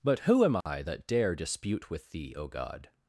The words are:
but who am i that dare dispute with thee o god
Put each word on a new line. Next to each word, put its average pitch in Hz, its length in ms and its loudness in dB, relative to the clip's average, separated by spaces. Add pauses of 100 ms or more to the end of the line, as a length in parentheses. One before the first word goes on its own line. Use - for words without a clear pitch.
but 135 160 2
who 247 240 6
am 156 120 4
i 73 260 -4
that 71 240 -6
dare 110 300 2
dispute - 540 -4
with - 220 -8
thee 71 220 -10
o 73 140 -8
god - 420 -8 (180)